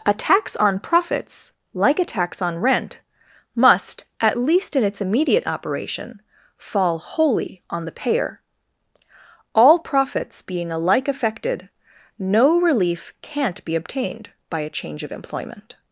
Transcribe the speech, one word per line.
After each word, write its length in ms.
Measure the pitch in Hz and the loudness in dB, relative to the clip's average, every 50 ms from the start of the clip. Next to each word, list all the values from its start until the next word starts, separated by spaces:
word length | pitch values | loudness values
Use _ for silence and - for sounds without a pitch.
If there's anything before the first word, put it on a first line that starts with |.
| _ | _
A 80 | 214 202 | 0 0
tax 420 | 208 - - 359 427 - - - | 0 4 4 4 4 4 -2 -2
on 240 | - 214 202 190 190 | 2 2 2 2 0
profits, 720 | - - - 349 339 - - - - - - - - - _ _ _ _ _ | -2 2 2 2 2 2 -4 -6 -2 -2 -2 -2 -2 -6 _ _ _ _ _
like 260 | 185 190 233 320 - | 2 2 2 4 2
a 60 | 359 | 0
tax 360 | - - - 175 175 - - | -2 0 -2 -2 -2 -2 -4
on 160 | 190 175 165 | -4 -4 -2
rent, 440 | 165 185 262 240 170 - - - - _ _ _ _ _ _ _ _ _ _ _ | 0 0 0 0 0 -2 -6 -14 -16 _ _ _ _ _ _ _ _ _ _ _
must, 500 | 233 247 247 185 202 - - - - - _ _ _ | 4 6 6 6 4 2 -6 -8 -8 -10 _ _ _
at 180 | - 214 - | 0 0 2
least 380 | 240 247 277 330 381 381 - - | 0 0 2 2 2 2 2 0
in 80 | 277 220 | 0 0
its 180 | 202 214 - | 0 0 -2
immediate 440 | 202 185 196 262 320 302 220 165 - | -2 0 0 2 2 2 2 2 2
operation, 760 | - 160 - - 156 143 139 - - - - - - - - _ _ _ _ _ _ _ | -2 -6 -6 -4 -6 -6 -6 -6 -8 -8 -8 -8 -12 -12 -18 _ _ _ _ _ _ _
fall 420 | _ - - - 202 190 175 165 160 | _ -20 -4 0 2 2 2 0 -2
wholly 640 | - - - - 320 302 233 175 - - 190 _ _ _ | -6 -8 0 2 2 4 4 2 -2 -4 -10 _ _ _
on 160 | - 170 165 | -6 -6 -6
the 60 | 160 | -8
payer. 500 | - - - 247 202 147 85 - 208 _ _ _ _ _ _ _ _ _ _ _ _ _ _ _ - - - - - _ _ _ _ | -10 -6 -2 0 0 0 0 -2 -6 _ _ _ _ _ _ _ _ _ _ _ _ _ _ _ -20 -20 -20 -20 -20 _ _ _ _
All 260 | 220 233 269 339 330 | 6 8 8 6 6
profits 640 | - - - 277 269 262 - 156 165 - - - | 2 0 0 0 0 0 -2 -6 -6 -4 -6 -8
being 280 | - - 185 175 170 170 | -6 -4 -6 -4 -4 -4
alike 380 | 165 165 165 175 196 247 262 285 | -4 -2 2 2 2 2 2 -2
affected, 600 | 269 - - 220 220 - - 139 107 90 - - _ _ _ _ _ - _ _ _ - | -4 -2 -2 -4 -4 -4 -4 -4 -4 -4 -6 -18 _ _ _ _ _ -20 _ _ _ -6
no 420 | 190 190 196 220 247 294 330 349 | -2 0 2 4 4 4 4 4
relief 540 | 349 339 294 220 180 180 170 170 - - _ _ | 2 2 2 2 2 0 -2 -4 -8 -18 _ _
can't 420 | - - - 285 285 196 175 - _ | -20 -8 -4 -2 -2 -2 -4 -6 _
be 100 | - 160 | -4 -4
obtained 560 | 165 165 - - 269 247 - - - - - _ _ _ _ | -4 -4 -4 -6 -4 -4 -4 -6 -10 -14 -18 _ _ _ _
by 100 | 170 156 | -4 -4
a 100 | 151 156 | -4 -4
change 340 | - - - 156 151 151 151 | -8 -8 -8 -8 -8 -8 -8
of 80 | - | -8
employment. 640 | - - 170 - - 127 - - - 202 _ _ - _ _ _ | -8 -10 -10 -8 -8 -8 -8 -8 -12 -16 _ _ -20 _ _ _